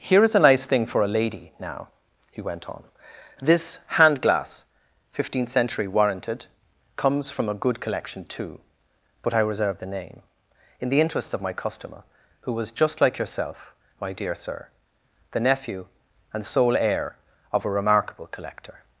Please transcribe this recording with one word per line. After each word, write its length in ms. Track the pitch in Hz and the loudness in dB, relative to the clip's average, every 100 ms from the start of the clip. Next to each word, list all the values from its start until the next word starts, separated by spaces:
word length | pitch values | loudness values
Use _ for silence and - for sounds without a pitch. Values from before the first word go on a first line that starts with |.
Here 200 | - 190 | 6 6
is 100 | 220 | 6
a 60 | 214 | 8
nice 260 | 151 135 | 8 6
thing 220 | - 127 113 | 4 0 2
for 160 | 113 | 0
a 100 | 101 | 2
lady, 380 | 110 113 95 82 _ | 0 -2 -4 -16 _
now," 300 | 90 71 - _ _ _ _ | -12 -10 -14 _ _ _ _
he 100 | - | -10
went 260 | 98 87 - | -8 -8 -10
on, 160 | - - _ - - - - | -14 -16 _ -20 -20 -20 -4
"this 380 | 139 165 - - | 4 4 4 -2
hand 340 | - - 160 147 | -4 6 6 6
glass, 440 | 110 82 67 - _ _ _ _ _ | 2 2 -2 -14 _ _ _ _ _
fifteenth 380 | - 131 127 120 | -8 -4 -4 0
century, 380 | 131 120 - 98 | 0 0 -2 0
warranted, 600 | 101 104 95 - 120 - _ _ _ _ - | 2 2 0 -6 -8 -10 _ _ _ _ -2
comes 320 | 139 143 139 | 0 0 -4
from 180 | - 110 | -4 -4
a 120 | 101 | 0
good 200 | 127 120 | -2 -2
collection, 460 | - 95 - - | -4 -6 -6 -14
too; 340 | 87 - 95 - _ _ _ _ _ _ | -12 -10 -10 -10 _ _ _ _ _ _
but 140 | 120 | -2
I 40 | 113 | 0
reserve 360 | 107 104 104 92 | 0 0 -2 -4
the 80 | |
name, 380 | 95 98 87 - _ _ _ _ _ _ | -8 -8 -10 -18 _ _ _ _ _ _
in 100 | 127 | 0
the 120 | 139 | 2
interests 340 | 160 139 - | 2 -2 -4
of 60 | - | -4
my 120 | 95 | -4
customer, 500 | 92 110 - - - _ _ _ _ | -4 -6 -8 -14 -16 _ _ _ _
who 120 | - | -6
was 180 | 113 110 | -4 -4
just 280 | - 156 - | 0 0 2
like 200 | 135 - | 0 0
yourself, 560 | 110 - 76 - - _ _ _ | -6 -4 -6 -8 -20 _ _ _
my 120 | 95 | -10
dear 220 | 95 95 | -6 -6
sir, 360 | 85 - - - _ _ _ _ _ _ | -6 -8 -10 -14 _ _ _ _ _ _
the 60 | 117 | -2
nephew 460 | 120 135 - 95 90 _ _ _ _ | 0 0 -2 -10 -12 _ _ _ _
and 100 | 110 | -8
sole 320 | 104 139 123 | -2 2 2
heir 400 | 120 107 92 73 - _ _ _ | 2 2 0 -4 -10 _ _ _
of 100 | 104 | -2
a 80 | 104 | 0
remarkable 560 | 101 104 107 101 - 82 | 0 4 4 2 -14 -14
collector." 540 | - 78 - - - _ _ | -12 -12 -14 -20 -20 _ _